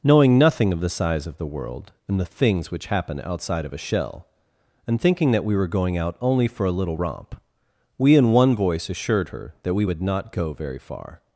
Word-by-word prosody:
Knowing 145 Hz, -3 st, +7 dB
nothing 125 Hz, -, +5 dB
of 85 Hz, -, -4 dB
the 90 Hz, +1 st, -2 dB
size 85 Hz, -3 st, -2 dB
of 80 Hz, -2 st, -12 dB
the 80 Hz, -, -6 dB
world 70 Hz, -5 st, -9 dB, 0.2 s
and 100 Hz, -1 st, -1 dB
the 90 Hz, -, -2 dB
things 90 Hz, -, 0 dB
which -, -, -8 dB
happen -, -, -3 dB
outside 80 Hz, -2 st, -5 dB
of 75 Hz, -, -11 dB
a -, -, -8 dB
shell, -, -, -4 dB, 0.6 s
and 115 Hz, 0 st, 0 dB
thinking 175 Hz, -4 st, +3 dB
that 110 Hz, -2 st, +1 dB
we 105 Hz, -1 st, 0 dB
were 95 Hz, -1 st, 0 dB
going 90 Hz, 0 st, -1 dB
out 85 Hz, 0 st, -4 dB
only 125 Hz, -1 st, +2 dB
for 115 Hz, -4 st, -4 dB
a 95 Hz, -, +1 dB
little 90 Hz, -3 st, -3 dB
romp, 85 Hz, +1 st, -6 dB, 0.6 s
we 140 Hz, +4 st, +6 dB
in 125 Hz, -6 st, +6 dB
one 125 Hz, +2 st, +6 dB
voice 85 Hz, -5 st, -2 dB
assured -, -, -2 dB
her -, -, -13 dB
that 90 Hz, 0 st, -2 dB
we 105 Hz, +1 st, +1 dB
would 90 Hz, -3 st, -3 dB
not 95 Hz, +4 st, -3 dB
go 80 Hz, -3 st, -3 dB
very 70 Hz, -3 st, -8 dB
far. -, -, -14 dB
95 Hz, 220 wpm, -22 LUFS, 85-120 Hz, 0.6 s, Knowing